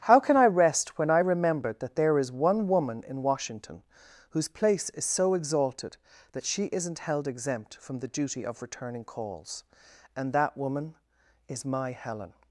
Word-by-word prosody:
How 240 Hz, +3 st, +11 dB
can 290 Hz, +2 st, +4 dB
I 255 Hz, -2 st, +9 dB
rest 175 Hz, -8 st, +4 dB
when 160 Hz, -1 st, +1 dB
I 165 Hz, -, +7 dB
remember 170 Hz, -8 st, +2 dB
that 130 Hz, +1 st, -10 dB
there 155 Hz, -2 st, +4 dB
is 130 Hz, -2 st, 0 dB
one 185 Hz, +9 st, +2 dB
woman 140 Hz, -12 st, +1 dB
in 130 Hz, 0 st, -8 dB
Washington 135 Hz, -5 st, -4 dB, 0.5 s
whose 160 Hz, 0 st, -2 dB
place 205 Hz, +2 st, +1 dB
is -, -, -7 dB
so 185 Hz, 0 st, +3 dB
exalted 150 Hz, -6 st, -2 dB, 0.4 s
that -, -, -9 dB
she 200 Hz, 0 st, 0 dB
isn't 175 Hz, -4 st, -4 dB
held 145 Hz, -3 st, -3 dB
exempt 125 Hz, -4 st, -6 dB
from 130 Hz, -2 st, -10 dB
the 130 Hz, -, -7 dB
duty 135 Hz, -1 st, -4 dB
of 120 Hz, +1 st, -8 dB
returning 120 Hz, -1 st, -10 dB
calls, 100 Hz, -10 st, -10 dB, 0.5 s
and 135 Hz, 0 st, -5 dB
that 145 Hz, 0 st, +2 dB
woman 140 Hz, +3 st, -5 dB, 0.6 s
is 130 Hz, -3 st, -8 dB
my 130 Hz, -1 st, -3 dB
Helen! 110 Hz, -7 st, -10 dB
140 Hz, 175 wpm, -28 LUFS, 125-170 Hz, 0.6 s, How